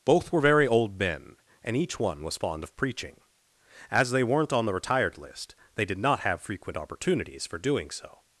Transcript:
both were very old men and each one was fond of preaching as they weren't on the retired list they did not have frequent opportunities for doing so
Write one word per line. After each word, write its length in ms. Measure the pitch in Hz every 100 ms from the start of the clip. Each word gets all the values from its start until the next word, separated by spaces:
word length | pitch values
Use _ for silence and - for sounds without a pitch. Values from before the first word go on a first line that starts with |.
both 260 | - 170 -
were 100 | 170
very 260 | 143 151 135
old 320 | 117 110 95
men 360 | 95 73 62 - _ _
and 140 | - 117
each 220 | 170 -
one 240 | 104 73
was 140 | 78 -
fond 260 | 92 80
of 120 | 80
preaching 420 | - 135 - 95 - _ _ _ _ _ - -
as 220 | 110 127
they 120 | 127
weren't 300 | 120 143 151
on 120 | 131
the 80 | 110
retired 440 | 92 - 131 107 -
list 380 | 73 - - - _
they 100 | -
did 120 | 101 95
not 240 | 131 131
have 200 | 107 85
frequent 360 | - 98 - 80
opportunities 680 | 76 - - 160 73 67
for 120 | - 85
doing 340 | 117 131 76
so 300 | - - - _ _